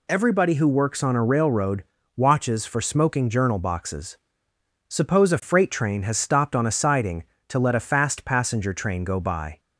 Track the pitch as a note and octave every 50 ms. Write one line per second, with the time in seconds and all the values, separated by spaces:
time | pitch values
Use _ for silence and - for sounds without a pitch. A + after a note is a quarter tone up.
0 | _ - E3+ F#3+ A3+ A#3+ G#3 F#3+ F3+ E3+ E3 C3+ D#3+ D3 C3 C3+ C#3 C3+ - -
1 | D3 C3+ B2 A#2+ A#2 A2+ C3+ D3+ D#3+ D3+ A#2+ G#2 G2 F#2+ G2+ G2+ - _ _ _
2 | _ _ _ - B2 C#3 D3+ C#3+ - B2+ A2+ A2 - - - A#2 - - - D3
3 | D#3 D#3 - C#3+ B2+ A#2 G#2 B2 C3 B2 G#2+ F#2+ E2+ F#2 F2 F2 - - - D2
4 | D#2+ - - _ _ _ _ _ _ _ _ _ _ _ _ _ _ _ - -
5 | D#3 - F3 G3 G3+ F#3 F3 - - - F3 F3+ F#3+ - - - A#2 G2+ G2+ G2+
6 | F#2+ G#2+ A2 - - - D3+ C#3+ C#3+ - - B2+ A2+ A2+ - - - D3+ C#3+ C3+
7 | G#2+ F#2+ E2+ E2 - _ _ _ _ _ - C3 B2 B2 A#2+ A#2 - - D3 C#3+
8 | C#3+ C#3 - - _ - C3+ B2 A#2+ - - A2+ F#2+ G2+ F#2 - - A2 F#2 F2+
9 | F2+ F#2 F#2 F#2+ F2 F#2 F2 D#2+ D2+ D2+ D2+ _ _ _ _